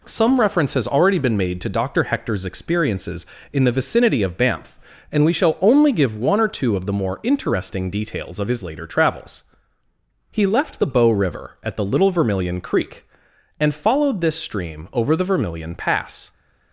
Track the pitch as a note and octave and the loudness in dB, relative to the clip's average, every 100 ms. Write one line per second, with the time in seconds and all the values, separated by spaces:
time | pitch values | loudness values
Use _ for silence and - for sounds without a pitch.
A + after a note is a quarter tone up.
0 | - - A3+ C4 G#3+ F3 C#3+ C3+ G#2+ C#3 | -8 0 2 4 2 2 0 0 0 2
1 | F#3 F#3+ B2 G#2+ F2+ F2+ A#2 G#2+ C3 F3+ | 2 2 0 0 0 -2 -2 -2 -2 -2
2 | B2+ A2 - G#2 F#2 - - E3+ D3 F#2+ | -2 -4 -2 -4 -4 -8 -2 0 0 -2
3 | - E2+ - - - C#3 B2+ A#2+ - A#3 | -4 -8 -12 -16 -6 2 2 2 0 2
4 | A#3+ C3+ F#2+ E2+ B2+ E2+ - - - - | 2 2 0 0 0 0 -10 -20 -20 -20
5 | - D3+ D#3 F3 F3 - G3 C#4+ D4 G#3 | -4 2 2 4 0 4 4 6 4 4
6 | C3 G#2+ B2+ G#3 A3 - B2 G2 F#2 G2+ | 0 0 0 2 0 0 0 0 0 -2
7 | F#2+ F#2+ A#3+ C#4 E3 G2 - G2 F#2 G2+ | -2 -2 -2 -2 0 -2 -2 -4 -2 -4
8 | G#2+ E2+ D2 F2 G2+ - F2 D#2+ E2 - | -4 -6 -8 -6 -2 -2 -4 -10 -6 0
9 | D3+ D#2+ - - _ _ _ _ _ _ | 0 -2 -12 -14 _ _ _ _ _ _
10 | _ _ _ - G3 A3 D#4 - F3 A#2+ | _ _ _ 0 2 2 -2 -4 -2 4
11 | A#2 G#2 F#2+ D#2 C#2 _ G#2+ G#2 G2 C#3 | 4 4 0 -4 -14 _ -8 -4 -2 2
12 | G3 F3 A#2+ G2 F2+ F2+ - G3 - - | 2 2 0 0 0 -4 -2 -2 -2 -10
13 | _ _ _ _ _ _ D3+ D3 G#3+ C#4 | _ _ _ _ _ _ -2 0 0 2
14 | C#4+ G#3 E3 - - G#2 E2+ D#2 D#2+ A#2+ | 0 0 -2 -2 -4 -6 -6 -8 -4 -2
15 | A#2 D#3+ F#3 F#3 F#2+ E2 D#2+ E2+ - B2+ | 0 0 0 0 -2 -4 -8 -6 -4 -4
16 | - - - _ _ _ _ | -4 -12 -12 _ _ _ _